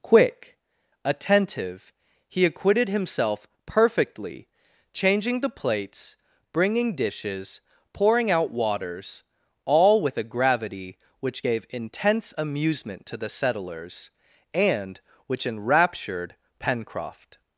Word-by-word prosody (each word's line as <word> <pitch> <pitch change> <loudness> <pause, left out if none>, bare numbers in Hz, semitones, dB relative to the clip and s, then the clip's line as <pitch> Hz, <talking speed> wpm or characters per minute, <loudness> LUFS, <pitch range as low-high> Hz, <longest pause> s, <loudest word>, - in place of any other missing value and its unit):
Quick, - - +5 0.5
attentive, 190 - +1 0.3
he 185 0 +3
acquitted 200 +7 +3
himself 175 - -1 0.2
perfectly, 230 +1 +1 0.5
changing 210 +6 +2
the 275 - 0
plates, 100 - -4 0.4
bringing 215 +6 +2
dishes, 95 -8 -4 0.3
pouring 220 +1 +3
out 165 -2 +2
waters, 105 -6 -3 0.4
all 190 +10 +7
with 140 -6 -2
a - - -1
gravity 110 -6 -1 0.2
which 130 -2 -3
gave 115 -1 -1
intense 205 - -1
amusement 145 - -3
to - - -7
the - - -6
settlers, 90 -8 -3 0.4
and 95 -1 +1 0.3
which 130 -1 0
enraptured 110 - +1 0.2
Pencroft. 120 -5 -5
145 Hz, 100 wpm, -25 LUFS, -, 0.5 s, all